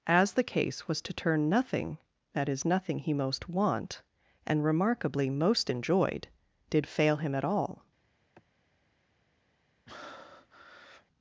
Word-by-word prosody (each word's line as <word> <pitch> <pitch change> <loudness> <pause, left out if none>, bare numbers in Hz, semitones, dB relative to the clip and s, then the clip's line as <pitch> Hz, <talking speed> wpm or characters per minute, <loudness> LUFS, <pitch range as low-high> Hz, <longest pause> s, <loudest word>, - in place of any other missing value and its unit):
As 180 +5 +5
the 255 - +3
case - - -2
was 155 -3 -2
to 185 - -7
turn 155 -4 +1
nothing 240 -6 0 0.4
that 140 -1 -1
is 135 +1 -2
nothing 180 -2 0
he 150 +2 -2
most 135 +2 -2
want 195 +4 -1 0.4
and, 155 -1 +1
remarkably, 155 - +1
most 165 - +2
enjoyed 165 +10 +1 0.4
did 150 -2 +2
fail 150 0 +3
him 150 -3 -3
at 135 +1 -1
all. 205 +5 -2
155 Hz, 120 wpm, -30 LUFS, 145-185 Hz, 0.4 s, As